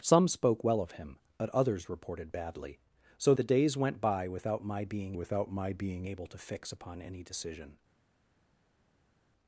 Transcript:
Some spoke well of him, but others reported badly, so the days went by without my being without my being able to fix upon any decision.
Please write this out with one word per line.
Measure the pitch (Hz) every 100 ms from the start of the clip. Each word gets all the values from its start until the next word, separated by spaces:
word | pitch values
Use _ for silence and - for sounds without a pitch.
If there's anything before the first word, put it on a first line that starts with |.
Some | - 165 180
spoke | - 127 110
well | 113 113
of | 87
him, | - 76 67 _ _
but | 110
others | 123 127 95 -
reported | 87 - 85 78
badly, | 87 85 78 69 69 _ _ _ _
so | 143 135
the |
days | 113 131 151 135
went | 135 101
by | 107 95 92
without | 92 110 110
my | 104 104
being | 101 104 98
without | 92 85 101 101
my | 98 95
being | 92 98 90
able | 92 92 87
to | 98
fix | - - -
upon | - 90 85
any | 80 92
decision. | 87 - 85 80 71 73 _ _ _ _ _ _ _ _ _ _ _ _ _ _ _ _